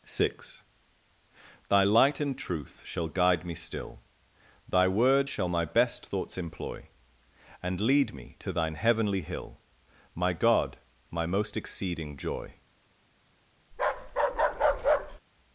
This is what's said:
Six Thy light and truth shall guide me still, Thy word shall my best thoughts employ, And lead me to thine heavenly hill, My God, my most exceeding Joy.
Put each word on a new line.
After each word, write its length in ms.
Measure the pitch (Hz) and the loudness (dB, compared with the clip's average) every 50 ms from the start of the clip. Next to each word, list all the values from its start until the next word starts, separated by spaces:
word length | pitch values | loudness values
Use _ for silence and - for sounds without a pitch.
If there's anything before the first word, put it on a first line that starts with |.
| _ | _
Six 580 | - - - 92 76 - - - - - - - _ _ _ _ _ _ _ _ _ _ _ _ _ _ - - - - - _ _ | 2 2 4 4 2 0 -6 -12 -12 -12 -12 -16 _ _ _ _ _ _ _ _ _ _ _ _ _ _ -20 -20 -20 -20 -20 _ _
Thy 140 | 101 98 98 | 2 4 4
light 360 | 101 104 113 131 143 147 - | 4 6 4 4 4 2 -2
and 160 | 151 143 131 | -4 -4 -4
truth 460 | - - - 87 78 69 - - - - | -6 -4 -4 -4 -4 -4 -10 -16 -16 -14
shall 240 | - - 90 82 | -8 -4 -4 -4
guide 380 | 78 - 92 90 90 90 85 87 | -2 0 2 4 4 2 2 -2
me 80 | 90 82 | -6 -4
still, 480 | - - - - 73 62 57 57 - _ _ _ _ _ _ _ _ _ - _ _ _ | -4 -4 -4 -4 -6 -8 -8 -12 -16 _ _ _ _ _ _ _ _ _ -20 _ _ _
Thy 200 | - - 92 92 | 0 2 4 4
word 420 | 92 95 104 123 131 135 139 139 | 4 4 4 4 4 4 2 0
shall 220 | 139 - - 95 90 | -2 -2 -2 -2 0
my 160 | 87 85 85 | 0 0 -2
best 420 | - - 113 123 127 - - - | 2 4 2 2 4 0 -6 -4
thoughts 320 | - - 95 85 - - | -4 -2 -4 -2 -2 -4
employ, 540 | 95 87 82 - - 78 67 60 53 - - _ _ _ _ _ _ _ _ _ _ - - - - | -6 -6 -6 -6 -6 -6 -6 -6 -8 -12 -16 _ _ _ _ _ _ _ _ _ _ -20 -20 -18 -8
And 180 | - 90 92 87 | -4 -4 -2 0
lead 340 | 104 120 139 147 135 - - | 2 2 2 2 2 0 -4
me 220 | 67 60 - - _ | -10 -12 -12 -14 _
to 120 | - 101 | -6 -2
thine 220 | 85 87 80 80 78 | 0 0 0 0 -2
heavenly 480 | 78 110 113 117 110 110 104 101 95 | 0 2 2 2 2 0 0 0 -2
hill, 360 | 80 87 87 67 58 55 57 - _ _ _ _ _ _ _ - - _ _ | -2 -2 -6 -6 -6 -8 -14 -18 _ _ _ _ _ _ _ -20 -20 _ _
My 200 | 87 90 92 90 | -2 0 0 0
God, 440 | 85 113 117 113 90 73 67 - - _ _ _ _ _ _ | 2 4 4 4 4 2 -2 -6 -16 _ _ _ _ _ _
my 140 | - 82 82 | -4 -2 -2
most 320 | 85 92 101 107 - - | 0 0 0 0 0 -4
exceeding 640 | 110 - - - - 98 90 87 - 80 73 73 67 | -4 -4 -4 -4 -2 -2 -2 -2 -4 -4 -6 -8 -6
Joy. 380 | - 82 71 64 55 50 - _ _ _ _ _ _ _ _ _ _ _ _ _ _ _ _ _ _ _ _ _ _ _ - - 508 - - - - - - 539 587 554 - - - - - - - - 571 - - 539 - - - - - - _ _ _ _ _ _ | -4 -4 -4 -4 -6 -10 -14 _ _ _ _ _ _ _ _ _ _ _ _ _ _ _ _ _ _ _ _ _ _ _ -6 -2 -2 -2 -2 -4 -12 -8 -2 0 0 0 2 2 2 2 2 2 2 2 2 2 4 4 4 2 2 -8 -16 -18 _ _ _ _ _ _